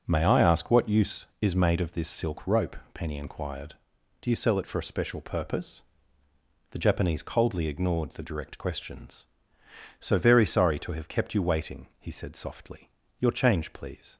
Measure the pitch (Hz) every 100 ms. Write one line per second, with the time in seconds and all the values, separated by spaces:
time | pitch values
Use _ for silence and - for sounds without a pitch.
0 | - 80 85 131 95 82 - 120 - 107
1 | 101 - - _ 104 90 87 85 82 -
2 | 80 - 82 73 - 110 85 - - -
3 | 80 73 73 - 71 69 73 - _ _
4 | _ _ 120 113 120 98 - 87 - -
5 | 85 80 - 85 78 - 175 - _ _
6 | _ _ _ _ _ _ _ 87 107 -
7 | 92 78 - - 117 92 80 73 90 82
8 | 76 - 78 76 71 - 92 78 - 64
9 | 62 - - _ _ _ _ - - _
10 | - 98 120 120 104 - 90 76 - 80
11 | 78 - - 104 87 80 - 64 - _
12 | - - 71 - 69 - - - _ _
13 | _ _ 123 - 127 90 78 - 67 67
14 | -